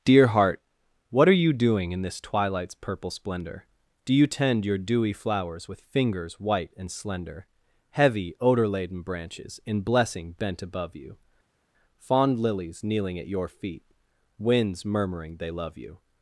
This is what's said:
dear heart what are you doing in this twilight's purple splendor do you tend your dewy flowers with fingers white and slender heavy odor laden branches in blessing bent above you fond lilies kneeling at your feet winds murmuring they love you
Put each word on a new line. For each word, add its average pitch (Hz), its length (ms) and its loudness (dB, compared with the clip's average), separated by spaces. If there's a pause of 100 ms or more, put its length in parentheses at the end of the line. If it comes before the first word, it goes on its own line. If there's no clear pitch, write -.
dear 135 240 8
heart 104 360 2 (480)
what 143 180 6
are 185 140 4
you 165 100 2
doing 113 380 2
in 92 100 -4
this 90 180 -6
twilight's 98 540 -4
purple 92 380 -8
splendor 90 560 -10 (360)
do 127 120 2
you 143 100 8
tend 127 400 0
your 101 140 0
dewy 110 340 0
flowers 92 560 -6
with 95 240 -14
fingers 98 440 0
white 98 420 -2
and 92 120 -10
slender 87 580 -10 (420)
heavy 107 500 2
odor 120 300 4
laden 92 320 -4
branches 85 640 -10
in 107 160 0
blessing 98 580 0
bent 95 220 -4
above 90 340 -10
you 73 220 -16 (800)
fond 131 400 2
lilies 98 440 -2
kneeling 101 360 -2
at 65 80 -10
your 92 200 -2
feet 87 360 -10 (560)
winds 107 480 0
murmuring 90 500 -2
they 82 140 -6
love 82 260 -8
you 64 220 -14 (220)